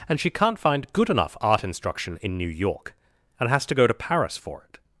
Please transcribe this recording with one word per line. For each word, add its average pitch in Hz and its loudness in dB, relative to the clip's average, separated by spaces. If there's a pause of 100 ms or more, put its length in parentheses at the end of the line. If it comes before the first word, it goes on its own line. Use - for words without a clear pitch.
And 151 2
she - 0
can't 220 0
find 143 0
good 220 2
enough 107 0
art 107 2
instruction 87 -6
in 92 -4
New 87 -4
York, 85 -4 (440)
and 120 0
has 139 2
to - -2
go 127 6
to 113 2
Paris 160 -2
for - -12
it! - -20 (200)